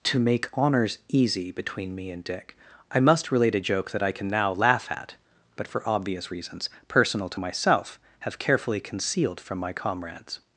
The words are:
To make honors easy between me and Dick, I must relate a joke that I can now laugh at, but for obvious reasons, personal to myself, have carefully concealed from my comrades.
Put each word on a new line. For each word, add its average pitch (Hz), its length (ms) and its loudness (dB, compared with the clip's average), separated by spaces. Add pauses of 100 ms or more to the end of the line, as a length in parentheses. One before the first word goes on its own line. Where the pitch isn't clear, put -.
To - 160 0
make 120 340 2
honors 131 440 2 (120)
easy 98 420 2
between 92 440 -6
me 95 160 -8
and 87 120 -10
Dick, - 340 -10 (340)
I 139 80 4
must 151 320 6
relate 117 240 4
a 101 40 2
joke 95 320 -2
that 101 120 -2
I 98 80 0
can 98 160 -6
now 101 240 0
laugh 110 400 4
at, - 240 -10 (400)
but - 120 -6
for - 200 -6
obvious 98 440 -2
reasons, 87 380 -10 (180)
personal 113 420 2
to - 120 -6
myself, 95 640 0 (200)
have - 180 -8
carefully 120 420 0
concealed 101 600 -4
from - 180 -8
my 90 140 -6
comrades. 90 680 -8 (160)